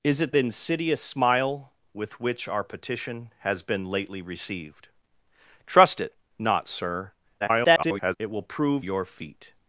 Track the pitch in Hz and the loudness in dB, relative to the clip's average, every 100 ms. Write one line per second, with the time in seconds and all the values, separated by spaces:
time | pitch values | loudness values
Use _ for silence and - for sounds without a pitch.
0 | 147 139 160 147 123 - - 160 165 143 | 2 0 2 2 2 0 0 -2 0 -2
1 | - 131 123 123 135 143 135 _ _ 104 | -2 2 2 4 0 -6 -12 _ _ -10
2 | 107 - 120 123 - 104 98 98 - 120 | -8 -4 -4 -4 -4 -6 -6 -10 -8 -8
3 | - 117 117 _ 101 98 - 101 95 98 | -8 -10 -14 _ -4 -4 -2 -4 -2 -4
4 | 95 98 87 87 - 92 76 - - _ | -4 -12 -10 -10 -8 -8 -10 -18 -20 _
5 | _ _ _ _ _ _ - 185 185 - | _ _ _ _ _ _ 4 8 8 6
6 | 92 _ _ - 110 92 - - 90 87 | -6 _ _ -4 0 0 -2 -6 -4 -6
7 | 92 _ _ _ 104 113 120 165 165 98 | -8 _ _ _ 0 4 6 6 4 0
8 | 92 90 107 107 90 - 147 143 95 95 | 0 -2 -4 -6 -6 -2 0 0 -2 -4
9 | 90 - 78 - - _ | -4 -10 -14 -14 -20 _